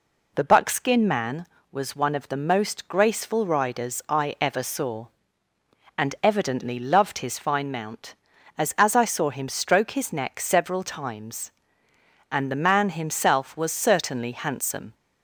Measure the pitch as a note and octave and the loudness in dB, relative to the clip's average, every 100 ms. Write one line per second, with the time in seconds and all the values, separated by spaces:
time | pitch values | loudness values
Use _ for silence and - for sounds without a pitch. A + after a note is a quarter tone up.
0 | _ _ _ - C#3 G#3+ - - - B3 | _ _ _ -4 6 6 6 -4 2 2
1 | G#3 C3 A2+ D3+ F3 _ _ C#3 C3+ C#3+ | 2 0 -2 -6 -10 _ _ -8 -8 -2
2 | C#3+ D3 - C3+ D3+ F#3+ G#3 - - F3+ | 0 0 -4 -4 0 0 0 -6 -4 2
3 | A3 G3+ - A3+ G3 D3+ B2+ B2 B2 - | 2 2 -4 -2 0 0 0 -4 -6 -8
4 | - D3+ D3 - C#3 C3 B2+ - C3+ A2 | -2 -2 -2 -2 -2 -2 -6 -4 -4 -6
5 | A#2+ _ _ _ _ _ _ _ _ - | -12 _ _ _ _ _ _ _ _ -4
6 | C#3 - G#3 G#3 F3 B2+ B2 A#2+ B2 F3+ | -4 2 2 2 -2 -4 -4 -8 4 4
7 | G#3 - B2+ - - C#3+ C#3 C3 G#2+ - | 4 -2 -8 -4 -2 -2 -2 -8 -10 -14
8 | - - _ _ - - D#3 - G#3 A#3+ | -18 -20 _ _ -16 -4 -2 4 6 6
9 | A3+ - D3+ C3+ C3+ - - F3+ A3 C#4 | 2 0 -2 -2 -6 -6 4 4 4 -4
10 | - D#3 B2+ - - F3 E3+ F#3 F#3+ - | -4 -6 -6 -6 2 2 2 -6 -6 -8
11 | C3+ G#2+ A2 - - _ _ _ _ _ | -8 -8 -12 -12 -14 _ _ _ _ _
12 | _ _ _ C#3+ C3+ C3+ F3 G3 G#3 D#3+ | _ _ _ -2 -2 0 2 4 2 -2
13 | D#3+ - F#3+ C#3 - - D#3+ - - F3+ | -6 0 2 2 0 -6 -4 0 4 4
14 | - B2+ A#2+ A#2+ D#3 C3 - - - _ | 2 -6 -6 -6 -6 -4 -4 -6 -12 _
15 | _ _ | _ _